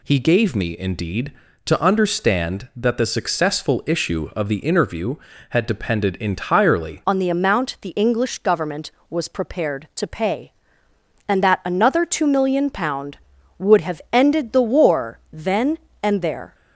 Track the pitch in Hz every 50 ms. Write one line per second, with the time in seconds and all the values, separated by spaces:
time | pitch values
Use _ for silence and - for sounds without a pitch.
0 | _ - 143 135 120 156 170 208 233 185 123 104 90 85 85 - 95 95 92 87
1 | 90 82 87 113 135 147 - - _ _ _ _ _ - 160 - 147 180 208 208
2 | 214 196 - - - 117 95 87 85 85 92 101 123 - _ 123 117 123 120 -
3 | 117 - - 117 - - - - 170 196 - - - - 131 - - - 165 -
4 | - - 82 80 76 - - - 107 101 107 - - 151 180 185 135 - 90 80
5 | 87 117 147 - - - - - - _ - 123 110 - 110 - - - 117 107
6 | 101 98 87 - 107 107 95 - - - - - 214 175 117 85 80 80 - -
7 | _ 208 196 190 190 180 170 175 185 190 202 233 262 - - _ - 190 - 202
8 | 208 233 233 226 254 254 - - _ 190 175 160 160 151 143 151 156 - _ _
9 | _ _ 165 170 160 - - - 175 _ - 185 165 147 143 135 156 _ _ -
10 | 208 180 - - 226 202 160 120 117 143 _ _ _ _ _ _ _ _ _ _
11 | _ _ _ _ _ - 202 190 185 190 185 - _ 180 180 180 214 262 262 330
12 | 349 339 - - 320 294 277 269 269 269 262 277 285 277 - 202 185 151 139 139
13 | 139 143 139 - _ _ _ _ _ _ _ _ 180 196 214 202 151 170 175 -
14 | - _ - 247 269 285 285 311 262 220 - 262 247 214 233 302 302 202 170 135
15 | 120 113 107 _ _ _ - 156 151 185 185 214 247 285 320 - _ _ _ _
16 | - 208 208 190 156 165 127 123 90 85 _ _ _ _ _